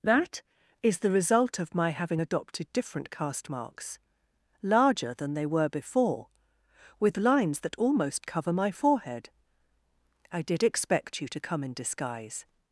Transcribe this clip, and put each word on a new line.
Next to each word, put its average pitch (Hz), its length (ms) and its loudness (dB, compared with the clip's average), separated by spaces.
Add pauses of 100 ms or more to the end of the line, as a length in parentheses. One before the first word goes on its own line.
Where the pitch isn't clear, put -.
"That 254 380 2 (400)
is 214 180 2
the 202 120 2
result 220 480 4
of 170 160 -6
my 165 160 2
having 165 300 -2
adopted - 520 -4
different - 380 -4
caste - 420 -6
marks, - 480 -10 (640)
larger 214 520 2
than 147 200 -4
they 151 120 -2
were 156 240 2
before, 190 580 -2 (720)
with 208 180 2
lines 214 440 2
that - 160 -6
almost 226 500 0
cover 165 260 -2
my 196 180 0
forehead." 175 580 0 (1000)
"I 170 100 -4
did 170 200 0
expect - 600 0
you 135 80 -6
to 151 100 -10
come 147 240 -4
in 131 100 -6
disguise." 117 720 -8 (260)